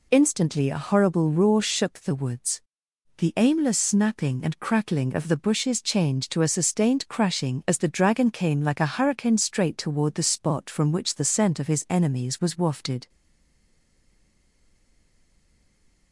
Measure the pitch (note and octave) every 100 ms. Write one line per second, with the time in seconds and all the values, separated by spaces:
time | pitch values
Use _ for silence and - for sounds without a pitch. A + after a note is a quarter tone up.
0 | _ C4+ D4 - D#3+ D3 C3+ D3+ - G3+
1 | G3 E3+ D#3 D#3 G#3 G#3+ G#3 - F#3+ -
2 | - C3+ C3+ B2 - - _ _ _ _
3 | _ - E3+ - A#3+ D#4+ C#4+ G#3 - G3+
4 | G#3+ - D3 B2+ D#3+ - - A3+ G#3+ D#3
5 | C3 D#3+ D#3+ D#3 G#3 A3 C4 A#3 - G#3
6 | D#3 C3 - E3+ D#3 - E3+ - A3 C4+
7 | - - G3+ - C3+ B2+ - F3 E3+ -
8 | F#3+ A3+ B3 - F3 C#3+ D3 C#3+ D3+ -
9 | C#4 C#4 A#3+ G#3+ - - E3 - D#3+ D3
10 | D3+ D#3+ D#3+ - D#3+ C#3 - - D3+ F3
11 | - - C#3+ - G#3 D3+ C#3+ D3+ - F3+
12 | D#3+ B2+ B2 - F3 E3 F3 C#3 - B2+
13 | - _ _ _ _ _ _ _ _ _
14 | _ _ _ _ _ _ _ _ _ _
15 | _ _ _ _ _ _ _ _ _ _
16 | _